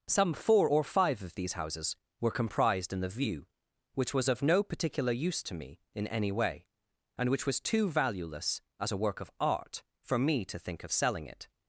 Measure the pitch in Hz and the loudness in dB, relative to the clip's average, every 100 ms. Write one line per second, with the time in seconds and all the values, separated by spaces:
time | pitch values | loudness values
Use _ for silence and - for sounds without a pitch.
0 | - - 190 151 - 220 156 147 143 196 | 0 2 2 2 4 6 6 4 2 2
1 | 175 117 92 - 90 82 80 82 80 - | 4 2 -4 -4 -4 -4 -6 -4 -6 -8
2 | _ _ 117 - 113 - 120 95 92 95 | _ _ -2 0 -2 2 2 2 -2 -2
3 | 92 107 120 78 - _ _ _ _ - | -2 -2 -2 -4 -10 _ _ _ _ -4
4 | 127 139 127 120 143 185 208 - - - | 0 0 0 2 4 4 2 -4 -2 0
5 | 123 120 170 - - 85 67 73 _ 107 | 0 0 -2 -4 -6 -8 -8 -14 _ -6
6 | 104 110 104 101 104 76 _ _ _ _ | -2 0 0 2 0 -2 _ _ _ _
7 | _ - 123 135 - - - 220 202 147 | _ -2 0 0 0 -2 0 0 2 2
8 | 131 98 85 76 - - _ _ 98 98 | 0 -2 -6 -6 -6 -6 _ _ -4 0
9 | 107 - 98 _ 151 110 - - _ _ | 0 -2 -12 _ 0 0 -4 -16 _ _
10 | - 123 139 143 92 87 - 85 85 - | -2 2 2 2 -2 -8 -8 -8 -4 0
11 | 131 95 73 - - _ | 0 -2 -8 -14 -18 _